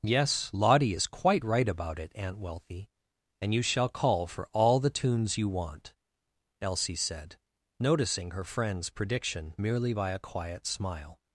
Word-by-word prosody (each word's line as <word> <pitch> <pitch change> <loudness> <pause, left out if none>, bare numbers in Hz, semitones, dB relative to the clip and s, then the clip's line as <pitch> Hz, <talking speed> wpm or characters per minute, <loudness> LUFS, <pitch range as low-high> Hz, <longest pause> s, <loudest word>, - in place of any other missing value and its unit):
"Yes, 135 +6 +3
Lottie 105 +2 +5
is 80 - +1
quite 185 - +3
right 115 +2 +2
about 80 -4 -4
it, 80 +1 -10
Aunt 95 -1 -7
Wealthy, 90 +1 -11 0.5
and 105 +2 -1
you 120 - +3
shall 125 0 +2
call 85 -5 +1
for 85 - -10
all 115 +4 +6
the 145 0 +2
tunes 115 -6 0
you 105 -2 +1
want," 85 -5 -7 0.7
Elsie - - -1
said, - - -4 0.4
noticing 125 - +1
her 95 +1 -7
friend's 100 -2 -3
prediction 95 -7 -4
merely 120 +3 0
by 100 -4 -2
a 95 - -5
quiet 85 0 -9
smile. 85 -4 -5
100 Hz, 160 wpm, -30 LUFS, 90-120 Hz, 0.7 s, all